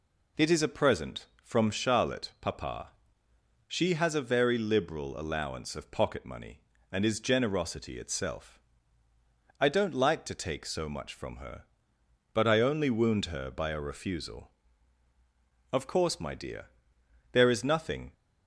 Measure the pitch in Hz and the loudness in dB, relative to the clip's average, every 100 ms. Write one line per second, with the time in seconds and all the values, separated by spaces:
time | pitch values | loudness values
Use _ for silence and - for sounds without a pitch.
0 | _ _ _ - 156 170 147 - 143 92 | _ _ _ 0 4 4 2 4 4 4
1 | 69 - - _ - 117 110 - - 120 | 0 -10 -16 _ 0 2 2 2 2 4
2 | 78 57 - _ 104 - 71 58 - _ | 2 -2 -12 _ -6 -4 -8 -8 -12 _
3 | _ _ _ _ _ _ _ - 175 160 | _ _ _ _ _ _ _ -2 0 2
4 | 170 151 120 123 123 120 107 107 82 78 | 0 0 0 2 4 2 4 2 2 -8
5 | 69 62 78 78 71 64 - 78 - - | -6 -6 -4 -4 -4 -8 -10 -12 -10 0
6 | 104 - - 60 57 - _ _ _ 95 | 0 0 -12 -14 -14 -18 _ _ _ 0
7 | 107 107 - 127 117 95 82 71 - 62 | 0 0 0 0 2 -2 -4 -8 -12 -12
8 | 57 - 85 55 - _ _ _ _ _ | -8 -4 -4 -6 -14 _ _ _ _ _
9 | _ _ _ _ _ _ 143 170 202 131 | _ _ _ _ _ _ 2 2 0 2
10 | 135 160 - 92 92 71 - - 78 71 | 2 2 -4 -8 -6 -6 -6 -6 -6 -6
11 | - - 65 60 64 - - _ _ _ | -10 -12 -12 -10 -14 -16 -18 _ _ _
12 | _ _ _ 110 110 110 123 156 147 110 | _ _ _ 2 6 6 4 2 0 4
13 | 117 107 87 73 67 65 78 78 71 69 | 4 2 -2 -6 -8 -4 -4 -4 -6 -6
14 | 98 85 - 58 - _ _ _ _ _ | -6 -6 -8 -14 -18 _ _ _ _ _
15 | _ _ _ _ _ _ _ 131 - 185 | _ _ _ _ _ _ _ -6 0 0
16 | 175 - 76 65 64 53 - _ _ _ | 0 -2 -6 -8 -10 -12 -14 _ _ _
17 | _ _ _ 123 123 117 131 156 - 65 | _ _ _ 6 6 4 0 0 -2 -8
18 | 64 _ _ _ | -10 _ _ _